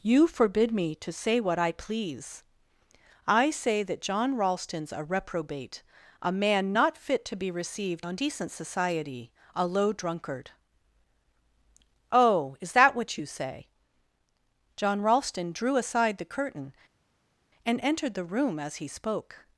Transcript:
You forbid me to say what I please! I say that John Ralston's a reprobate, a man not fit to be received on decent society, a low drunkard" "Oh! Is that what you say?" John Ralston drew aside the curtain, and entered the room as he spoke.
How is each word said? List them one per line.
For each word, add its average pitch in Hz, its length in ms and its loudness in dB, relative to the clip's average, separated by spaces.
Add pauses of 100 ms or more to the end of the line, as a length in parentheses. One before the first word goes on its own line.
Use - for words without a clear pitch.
You 262 260 6
forbid 220 440 2
me 170 240 -2
to - 160 -8
say 226 280 0
what 175 200 0
I 170 120 2
please! 170 720 -8 (840)
I 240 240 4
say 214 320 0
that 185 180 -4
John 233 340 -2
Ralston's 185 560 -2
a - 120 -6
reprobate, 156 800 -6 (400)
a 180 80 0
man 196 420 2
not 277 240 2
fit 247 300 -2
to 214 100 -8
be 185 160 -4
received 175 540 -6
on 175 120 -6
decent 220 380 -4
society, 156 800 -4 (240)
a 180 120 0
low 202 260 2
drunkard" 165 580 -6 (1600)
"Oh! 190 460 6
Is - 140 -10
that 262 240 8
what - 200 -6
you 151 80 -6
say?" - 440 -8 (1040)
John 202 260 0
Ralston 208 520 2
drew 262 240 0
aside 226 400 0
the 175 80 -8
curtain, 185 500 -8 (920)
and 240 140 2
entered 277 360 0
the 180 100 -2
room 190 340 0
as 147 240 -6
he 143 60 -6
spoke. - 560 -6 (120)